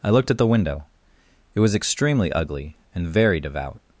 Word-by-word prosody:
I - - -2
looked 130 +5 +4
at 125 - -2
the 120 - +4
window. 80 -11 0 0.7
It - - -3
was 110 -1 +4
extremely 125 - +1
ugly, 75 -1 -5 0.2
and 85 -1 -4
very 100 +1 +3
devout. 70 -3 -9
90 Hz, 180 wpm, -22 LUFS, 75-115 Hz, 0.7 s, looked